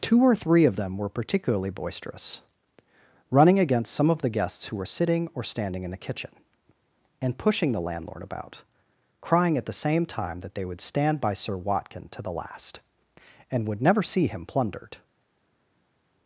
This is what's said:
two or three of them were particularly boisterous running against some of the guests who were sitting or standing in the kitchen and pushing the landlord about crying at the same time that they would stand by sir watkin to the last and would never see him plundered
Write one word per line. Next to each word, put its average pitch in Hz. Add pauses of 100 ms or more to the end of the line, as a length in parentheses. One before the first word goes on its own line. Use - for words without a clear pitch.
two 240
or 247
three 165
of 107
them 95
were 101
particularly 110
boisterous - (880)
running 165
against 131
some 151
of 165
the 131
guests 104
who -
were 98
sitting 170
or 120
standing 92
in 90
the 95
kitchen - (920)
and 127
pushing 190
the 95
landlord 85
about - (560)
crying 170
at 113
the -
same 160
time 87
that 92
they 95
would 90
stand 147
by 107
sir 98
watkin 90
to -
the 98
last - (720)
and 113
would 107
never 190
see 175
him 85
plundered - (1300)